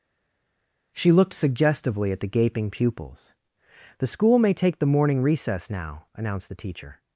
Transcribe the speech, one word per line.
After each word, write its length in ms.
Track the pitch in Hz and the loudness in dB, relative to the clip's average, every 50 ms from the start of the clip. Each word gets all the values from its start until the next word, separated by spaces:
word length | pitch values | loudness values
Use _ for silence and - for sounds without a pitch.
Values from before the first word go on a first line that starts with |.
| _ _ _ _ _ _ _ _ _ _ _ _ _ _ _ _ _ _ _ | _ _ _ _ _ _ _ _ _ _ _ _ _ _ _ _ _ _ _
She 180 | - - 175 | 0 4 4
looked 220 | 165 180 190 190 - | 6 6 4 2 0
suggestively 760 | - - 139 123 - 156 151 147 - - 131 104 101 104 98 | -2 -2 -2 0 2 2 2 2 0 -4 -4 -2 0 0 -2
at 80 | 95 - | -2 -2
the 80 | - | -4
gaping 420 | 101 - 123 117 117 - 113 107 104 | -2 0 2 2 2 0 -2 -4 -4
pupils. 640 | - - 120 120 113 - 76 65 67 - - - _ _ _ _ _ _ _ _ _ - - - _ | -2 0 0 0 0 -2 -14 -14 -14 -20 -20 -20 _ _ _ _ _ _ _ _ _ -20 -20 -20 _
"The 100 | _ 135 | _ -6
school 300 | 127 - - 208 226 240 | -6 -2 2 4 4 4
may 160 | 247 226 202 185 | 4 4 2 2
take 240 | - 180 185 156 | 2 0 0 0
the 80 | _ 147 | _ 0
morning 360 | 143 143 143 147 147 139 131 | 2 2 2 2 2 0 0
recess 480 | 127 143 156 143 - - 101 90 - - | 2 0 0 0 -2 -4 -4 -6 -6 -8
now," 360 | 104 92 82 80 73 76 _ _ _ | -8 -8 -8 -10 -12 -14 _ _ _
announced 360 | - 110 110 98 95 - - | -8 -6 -6 -6 -6 -8 -10
the 60 | 95 | -14
teacher. 460 | - - 98 87 - - 71 73 _ _ _ _ | -10 -10 -10 -10 -10 -14 -18 -20 _ _ _ _